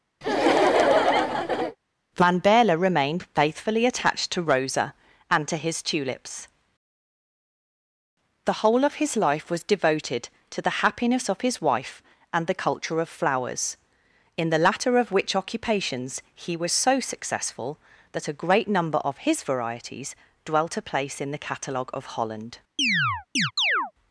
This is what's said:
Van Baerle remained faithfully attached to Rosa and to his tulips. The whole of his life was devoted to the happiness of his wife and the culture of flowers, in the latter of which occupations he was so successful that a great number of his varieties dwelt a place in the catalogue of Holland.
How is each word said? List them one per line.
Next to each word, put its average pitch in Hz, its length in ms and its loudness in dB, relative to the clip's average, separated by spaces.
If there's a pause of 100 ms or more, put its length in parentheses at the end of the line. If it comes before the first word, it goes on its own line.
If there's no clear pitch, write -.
(2250)
Van 180 240 4
Baerle 202 400 6
remained 170 460 2 (100)
faithfully 214 520 2
attached - 420 0
to 180 140 -2
Rosa 135 500 0 (380)
and 156 160 2
to 170 100 -2
his 160 240 -4
tulips. - 680 -6 (2000)
The 196 120 0
whole 240 280 4
of 294 100 0
his 294 220 -2
life 156 320 0
was 170 140 -4
devoted 156 680 0 (220)
to - 100 -6
the - 240 -2
happiness 240 420 2
of 196 140 -2
his 247 180 -2
wife 135 440 -2 (280)
and 165 140 0
the 180 160 -2
culture 160 380 -2
of 165 100 -2
flowers, 127 680 -2 (600)
in 165 140 0
the 160 80 2
latter 226 400 2
of 240 120 0
which - 240 0
occupations 190 840 -4 (140)
he - 200 -8
was 165 180 -4
so 269 260 2
successful - 800 -8 (320)
that - 180 -6
a 151 40 -6
great 180 360 0
number 165 300 0
of 139 200 -2
his 311 240 0
varieties 120 720 -6 (300)
dwelt 156 320 0
a 220 60 -4
place 143 400 -4
in 139 100 -4
the 147 60 -8
catalogue 127 560 -6
of 135 120 -10 (120)
Holland. 110 400 -6 (1500)